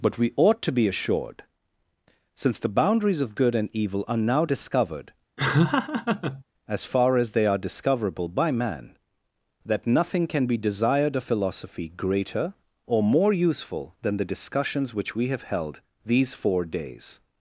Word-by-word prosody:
But -, -, +1 dB
we 120 Hz, 0 st, +1 dB
ought 225 Hz, +2 st, +5 dB
to -, -, +1 dB
be 120 Hz, -4 st, +3 dB
assured, 95 Hz, -, -2 dB, 0.9 s
since -, -, -1 dB
the 100 Hz, -, -4 dB
boundaries 205 Hz, -6 st, +3 dB
of 115 Hz, -6 st, -3 dB
good 125 Hz, 0 st, +3 dB
and 110 Hz, -2 st, 0 dB
evil 100 Hz, -2 st, -2 dB
are 120 Hz, -, -1 dB
now 125 Hz, +8 st, +2 dB
discovered, 140 Hz, -5 st, -1 dB, 1.5 s
as 105 Hz, -2 st, -3 dB
far 130 Hz, 0 st, +3 dB
as 120 Hz, -3 st, +1 dB
they 110 Hz, -2 st, +3 dB
are 100 Hz, -1 st, +3 dB
discoverable 100 Hz, -5 st, -1 dB
by 155 Hz, -, +1 dB
man, 115 Hz, -, -4 dB, 0.7 s
that -, -, -2 dB
nothing 170 Hz, +7 st, +2 dB
can 145 Hz, -6 st, 0 dB
be 120 Hz, -1 st, +1 dB
desired 115 Hz, +7 st, +1 dB
of 130 Hz, -, -1 dB
philosophy 95 Hz, -7 st, -3 dB
greater 100 Hz, -, -2 dB, 0.3 s
or 110 Hz, -2 st, +2 dB
more 165 Hz, -, +5 dB
useful 160 Hz, -, -2 dB
than 105 Hz, 0 st, -1 dB
the 100 Hz, -, -1 dB
discussions 135 Hz, +6 st, -1 dB
which 100 Hz, 0 st, -4 dB
we 120 Hz, +2 st, 0 dB
have 130 Hz, -2 st, -3 dB
held 75 Hz, -4 st, -5 dB, 0.2 s
these 125 Hz, +3 st, +3 dB
four 90 Hz, -2 st, 0 dB
days. 65 Hz, -6 st, -8 dB
115 Hz, 155 wpm, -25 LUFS, 100-140 Hz, 1.5 s, ought